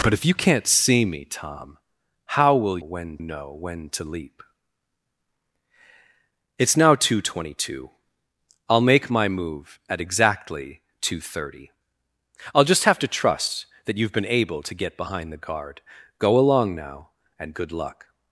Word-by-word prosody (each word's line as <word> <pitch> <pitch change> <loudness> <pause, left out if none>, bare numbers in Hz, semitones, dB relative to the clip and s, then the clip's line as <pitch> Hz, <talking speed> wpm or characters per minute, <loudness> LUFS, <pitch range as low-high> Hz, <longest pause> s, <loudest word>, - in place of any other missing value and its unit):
"But 110 -3 +3
if 105 - -1
you 180 - +4
can't 175 - +2
see 120 -2 +5
me, 80 -8 -8
Tom, 70 +2 -12 0.6
how 145 -1 +6
will 100 -8 -1
when 85 0 -12
know 75 -4 -12
when 85 -1 -12
to 85 - -5
leap?" 80 -2 -13 2.1
"It's 125 +5 +4
now 155 -1 +7
two 115 -5 +2
twenty 80 -6 -6
two. 65 -1 -7 0.8
I'll 115 +1 +4
make 130 +2 +4
my 110 -4 +1
move 80 -6 -9
at - - -5
exactly 70 0 -1 0.2
two - - -3
thirty. - - -11 0.8
I'll - - +6
just - - +4
have - - +4
to - - -1
trust - - -1 0.2
that 110 - -4
you've 110 -2 -2
been 110 +2 -3
able 115 -10 -1
to - - -11
get - - -6
behind 85 -5 -8
the 75 - -15
guard. 75 -3 -10 0.4
Go 125 - +3
along 130 -8 +3
now, 70 -2 -15 0.3
and 75 0 -12
good 85 -2 -8
luck." 85 - -10
90 Hz, 155 wpm, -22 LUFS, 75-120 Hz, 2.1 s, now